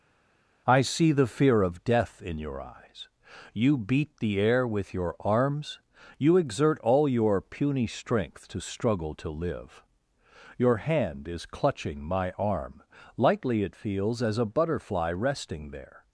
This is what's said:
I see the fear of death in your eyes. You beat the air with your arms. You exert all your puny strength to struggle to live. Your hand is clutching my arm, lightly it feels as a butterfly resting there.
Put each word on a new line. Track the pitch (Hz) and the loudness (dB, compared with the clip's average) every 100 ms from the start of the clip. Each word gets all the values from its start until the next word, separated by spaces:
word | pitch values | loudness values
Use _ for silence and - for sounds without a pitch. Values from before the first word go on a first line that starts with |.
| _ _ _ _ _ _ - | _ _ _ _ _ _ 4
I | 127 | 4
see | 123 - 160 | 4 2 4
the | 143 127 | 4 2
fear | - 139 110 | 4 4 6
of | 92 90 | 2 0
death | - 117 - - | 0 2 0 -8
in | 90 78 | -8 -6
your | 76 67 | -6 -10
eyes. | 64 58 - - - _ - - - | -12 -16 -20 -20 -20 _ -20 -20 -12
You | 101 127 143 | 0 2 2
beat | 98 131 151 _ | 0 0 -2 _
the | 113 98 | -2 2
air | 104 127 123 | 2 2 0
with | 104 95 | -4 -4
your | 92 87 - | -4 -4 -4
arms. | 101 110 135 147 151 - _ _ - - | 0 2 2 -2 -8 -16 _ _ -20 0
You | 139 185 | 4 4
exert | 147 104 151 156 | 2 2 2 2
all | 113 135 151 | 2 2 4
your | 120 110 98 | 2 2 2
puny | - - 143 135 | -2 -4 -2 0
strength | 107 - - 117 73 - - | -2 -4 -2 -2 -2 -12 -10
to | 95 | -10
struggle | - - 123 101 78 | -10 -4 -2 -2 -4
to | 73 85 | -8 -8
live. | 78 87 64 62 - _ _ _ _ _ - - - | -6 -6 -6 -12 -20 _ _ _ _ _ -20 -20 0
Your | 123 113 | 2 2
hand | 120 160 98 71 76 | 0 0 0 -6 -8
is | 85 | -10
clutching | - - 143 - 95 71 | -10 -2 -2 -2 -8 -8
my | 76 95 92 | -4 -2 -2
arm, | - 104 90 64 - _ - - | -4 -2 -2 -6 -16 _ -20 -16
lightly | - 127 208 131 110 | 0 0 2 -2 0
it | 95 | -2
feels | - 107 98 101 120 | -4 -6 -2 -2 -2
as | 117 107 | -2 -2
a | 110 | -2
butterfly | 143 165 127 - 95 82 | 0 -2 -2 -4 -4 -2
resting | 87 127 135 - 80 73 | -2 -4 -4 -8 -10 -10
there. | 71 64 - _ | -14 -16 -20 _